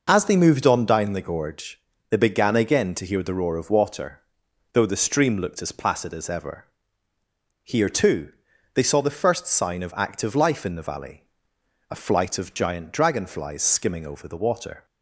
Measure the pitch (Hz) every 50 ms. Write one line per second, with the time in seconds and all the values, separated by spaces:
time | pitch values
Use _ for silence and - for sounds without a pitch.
0 | _ - 185 208 202 - 208 180 175 165 151 135 127 135 123 120 117 104 113 107
1 | 104 104 101 95 90 - 85 82 76 76 78 - - - - _ _ _ _ _
2 | _ _ - 104 117 110 95 113 104 104 107 117 113 - 151 135 107 90 87 -
3 | 95 87 101 95 90 95 92 92 90 85 82 82 80 - 104 107 104 101 - -
4 | 69 67 - _ _ _ _ _ _ _ _ _ _ _ _ 120 113 98 95 -
5 | - - - 143 143 127 107 95 85 - - - - - - - - 101 87 -
6 | - 85 - 82 - - 87 85 76 69 - - _ _ _ _ _ _ _ _
7 | _ _ _ _ _ _ _ _ _ _ _ _ _ - - 117 101 92 - -
8 | - 208 139 87 71 71 _ _ _ _ _ _ _ _ _ - 123 - - 143
9 | 139 143 - - - 185 170 - - - - - 104 90 87 90 90 87 - -
10 | 101 - - - - 110 101 - 127 139 135 - - 98 87 82 78 73 71 71
11 | 69 67 71 _ _ _ _ _ _ _ _ _ _ _ _ _ _ _ - -
12 | - - 104 87 92 92 - - 92 - _ - 98 87 87 87 82 80 - -
13 | 156 170 147 113 92 - - 85 76 73 73 73 - - - - - 107 87 82
14 | 80 73 73 - - 76 85 85 101 117 117 - - 80 78 - _ _ _ _